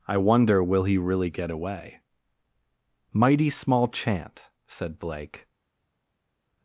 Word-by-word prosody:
"I 100 - -1
wonder 105 -1 +4
will 95 +1 +1
he 100 0 +2
really 90 0 -1
get 85 +1 -7
away?" 85 +5 -9 1.1
"Mighty 145 +7 +4
small 125 -3 +1
chant," 105 -8 -6 0.2
said 80 -2 -9
Blake. 75 -3 -11
95 Hz, 110 wpm, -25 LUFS, 85-115 Hz, 1.1 s, wonder